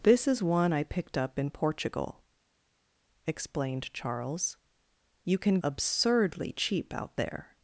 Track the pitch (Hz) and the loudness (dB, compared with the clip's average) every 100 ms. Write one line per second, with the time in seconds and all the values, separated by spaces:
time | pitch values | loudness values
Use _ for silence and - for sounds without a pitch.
0 | 208 240 - 165 175 170 175 151 143 - | 8 6 4 0 2 4 4 2 0 -4
1 | - 147 131 - 139 - 156 156 - - | -4 -4 -2 -2 -4 0 -2 0 -4 -4
2 | 67 - _ _ _ _ _ _ _ _ | -6 -8 _ _ _ _ _ _ _ _
3 | _ _ - - - 151 135 131 - - | _ _ -8 -6 -6 -4 -4 -4 -8 -8
4 | 127 120 123 165 - - _ _ _ _ | -6 -4 -4 -4 -6 -8 _ _ _ _
5 | _ _ - 185 208 190 147 143 - - | _ _ -2 2 4 2 2 -2 -4 0
6 | 226 240 196 - - - - 190 - - | 2 4 2 0 -8 -4 -2 -2 -2 -8
7 | - - - - - _ | -6 -4 -4 -6 -14 _